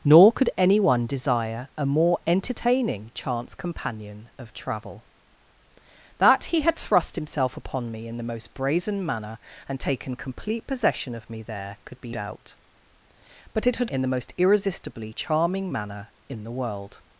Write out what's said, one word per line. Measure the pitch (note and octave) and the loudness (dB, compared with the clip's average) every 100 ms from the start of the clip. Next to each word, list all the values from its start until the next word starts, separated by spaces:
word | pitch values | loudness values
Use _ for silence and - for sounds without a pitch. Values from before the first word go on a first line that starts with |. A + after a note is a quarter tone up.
Nor | C#3+ D#3 G3+ | 10 10 10
could | - B3+ - | 8 0 4
anyone | F#3 G#3 F#3 B2 | 4 6 4 2
desire | A#2 C3+ C#3 A#2+ A2+ A2+ C3 - | 0 -2 0 0 0 -6 -8 -4
a | |
more | C#3 D3 E3+ F3 | 0 4 2 2
entertaining | - F#3 - A#3+ A#3+ B3+ A3+ G#2 A2 | 0 2 2 2 2 2 0 -4 -8
chance | - D3 A#2+ B2 | -8 -4 -4 -4
companion | - F3 E3+ B2 A2 G#2 G#2 A2+ - | -6 -6 -4 -6 -6 -10 -12 -16 -16
of | A#2 | -12
travel. | - - G#2+ G#2 G2 _ _ _ _ _ _ _ - _ - - - | -10 -6 -6 -6 -14 _ _ _ _ _ _ _ -20 _ -20 -20 2
That | G3+ C4 | 4 4
he | - E4 | 2 0
had | E4 | 0
thrust | D#4+ - F#3 - | -2 2 2 2
himself | - D#3 - B2+ | -4 -4 -2 -2
upon | - - C3 A#2+ | -2 -6 -4 -4
me | A2+ A2+ | -6 -8
in | A#2+ | -6
the | |
most | A#2 A#2 - | -6 -6 -8
brazen | - C3+ E3 F#3+ G3+ | -4 0 0 0 -2
manner | F3 A2+ G#2 A2+ - - - | -2 -4 -6 -12 -16 -18 -8
and | C3+ | -4
taken | - C3+ - | -2 -2 -4
complete | B2+ - - - A3+ | -6 -8 -6 -4 -4
possession | - C4 F3 - - | -4 0 0 0 -6
of | A#2 - | -8 -8
me | A2+ | -10
there | A2 G#2 G2 G2+ | -8 -8 -8 -12
could | - A#2+ | -16 -12
be | A#2+ | -8
doubt. | A#2 G2+ - - - _ _ _ _ _ _ - - - | -6 -8 -10 -14 -18 _ _ _ _ _ _ -20 -20 -6
But | A3 A#3+ | 0 0
it | A#3 | 0
had | A#3 | -2
in | C3+ | -2
the | C3 | 0
most | B2+ - - | -2 -4 0
irresistibly | F3+ G3+ G3 F3+ - - A2 | 4 4 2 -2 -8 -10 -10
charming | - - D#3 E3+ F#3+ F#3+ | -8 -2 0 2 -2 -4
manner | B2+ G#2 G2+ G#2+ _ _ | -4 -6 -10 -12 _ _
in | A#2 | -10
the | A2 | -6
world. | B2 B2 G2+ G2 - _ | -4 -4 -4 -8 -16 _